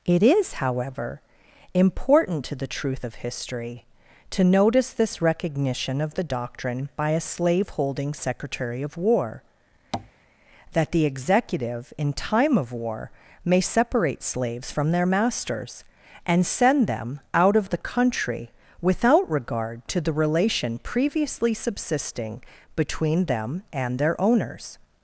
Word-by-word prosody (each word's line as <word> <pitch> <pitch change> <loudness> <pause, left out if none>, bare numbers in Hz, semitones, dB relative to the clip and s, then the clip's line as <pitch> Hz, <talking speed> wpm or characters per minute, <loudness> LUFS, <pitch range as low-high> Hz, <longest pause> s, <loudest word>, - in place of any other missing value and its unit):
It 175 +2 +4
is, 345 - +6
however, 130 -1 -4 0.5
important 185 - +4
to 145 - -6
the 135 0 -6
truth 130 0 -4
of 120 -2 -7
history 120 0 -7 0.4
to 190 - +1
notice 220 +8 +5
this 225 -6 -1
recognition 140 -5 -1
of 155 0 -3
the 185 - -2
doctrine 130 -1 -5
by 150 0 0
a 160 +1 +1
slave 175 +4 0
holding 140 0 -3
Secretary 130 -2 -5
of 145 +2 -7
War, 180 - +1 1.3
that 160 -2 +1
the 165 -3 +4
Executive 135 - -1
in 145 -1 0
time 240 - +3
of 125 -7 -4
war 115 -2 -6 0.3
may 180 +1 +5
separate 230 - +1
slaves 125 +1 -4
from 150 +2 0
their 175 +1 +2
masters, 210 +6 -1 0.4
and 175 0 +4
send 255 +3 +5
them 130 -2 -5
out 195 +5 +6
of 200 -3 +2
the 175 - -1
country, 125 - -1 0.3
without 240 - +5
regard 115 -3 -4
to 180 - 0
the 160 0 -1
relation 155 - +1
previously 265 - 0
subsisting 145 - -5 0.3
between 160 +2 +1
them 130 - -3
and 125 -3 -3
their 155 +4 +1
owners. 225 +5 0
155 Hz, 130 wpm, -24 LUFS, 130-195 Hz, 1.3 s, is